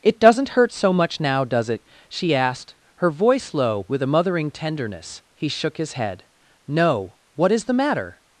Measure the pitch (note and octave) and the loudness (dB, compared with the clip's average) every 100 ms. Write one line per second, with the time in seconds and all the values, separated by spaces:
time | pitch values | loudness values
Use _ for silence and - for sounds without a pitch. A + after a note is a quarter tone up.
0 | G#3 - A3+ A#3 C#4 - A#3+ - G3 F3+ | 2 6 6 6 0 2 2 2 0 2
1 | E3+ - D3 C3+ B2+ A#2+ A2+ A2 _ - | 0 -2 -2 0 0 -2 0 -4 _ -20
2 | _ - F3 C#3 B2+ B2+ - _ _ _ | _ -6 -2 0 0 -2 -14 _ _ _
3 | F3 D3 A3 C4 - D3+ B2 G#2 F#2+ C3+ | -2 2 2 2 -2 -2 0 -2 -4 -4
4 | C3+ D3+ F3+ F3 D3+ - D#3 D#3 A2+ F2 | 0 0 0 -2 -4 -6 -8 -6 -8 -10
5 | - - _ _ D3+ - D#3 - D#3 B2+ | -14 -18 _ _ -6 -4 -6 -4 -8 -4
6 | G#2+ F#2 _ _ _ _ - D3+ E3+ A#2+ | -6 -6 _ _ _ _ -4 2 2 2
7 | F#2 _ _ - F#3 A3+ - B3 C#4+ F3+ | -4 _ _ 0 2 2 0 -2 0 -2
8 | F2+ - _ _ | -6 -14 _ _